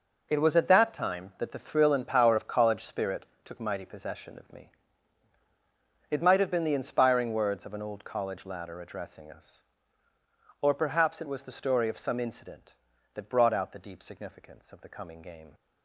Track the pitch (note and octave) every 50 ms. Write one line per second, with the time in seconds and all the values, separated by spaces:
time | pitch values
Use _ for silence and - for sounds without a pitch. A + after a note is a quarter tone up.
0 | _ _ _ _ _ _ D#3 D3 D3+ D#3+ C#3+ E3+ C3+ - F#3 G3+ A3+ A3+ - -
1 | B2+ G2+ F2+ F2+ F#2 G2 _ - A#2+ A2+ - B2+ - - - D3+ D3+ D3+ D3 C3
2 | A#2+ - - C3 A#2+ A#2 A2+ A2 - - - B2+ A#2 A2+ A2 G#2 - - - -
3 | A2+ G2 F#2+ F2 - _ _ _ _ - A#2+ - A2+ G#2+ G2+ G2 F#2+ - - G2+
4 | - G2+ F#2+ - - - F#2+ - - _ - F2+ E2 - _ _ _ _ _ _
5 | _ _ _ _ _ _ _ _ _ _ _ _ _ _ _ _ _ _ _ _
6 | _ _ D3+ C#3 E3 F3+ F#3+ F#3+ G3 D#3 F#3 E3+ E3 D#3 D3 C3+ B2+ - - -
7 | C3 C3 B2+ B2 A#2+ A#2 A2 A2 G#2+ G2+ G2+ G2 - G#2 G2+ G#2 G#2+ G#2+ G#2 G2+
8 | - - - G#2+ G2 F#2+ F#2+ - - F#2+ F#2+ F2 E2+ E2+ E2+ F2 F2 F2+ - F#2+
9 | F2 - - - D2+ D#2 D2+ D2+ - - - - _ _ _ _ _ _ _ _
10 | _ _ _ _ _ _ _ _ _ - _ _ - C#3+ C#3+ - D#3+ C#3+ C#3+ E3
11 | E3 D3+ - - D#3+ C#3+ C#3 B2+ - - B2 - - C3+ C3 B2 A#2 A2+ G#2+ -
12 | - C#3 A#2+ B2 A#2+ A2+ A2 - - F#2 E2 C#2 _ - - _ _ _ _ _
13 | _ _ _ G#2+ G2+ _ - B2 A#2+ A#2 A2 G2+ F#2 - - G2 - G2+ F#2+ -
14 | - - G2+ - G#2+ F#2 - - - - C#2 - - - - F2 - F2+ - -
15 | G2 F2 E2 E2 E2 F2+ E2+ D#2+ D#2+ D#2 - _ _ _ _ _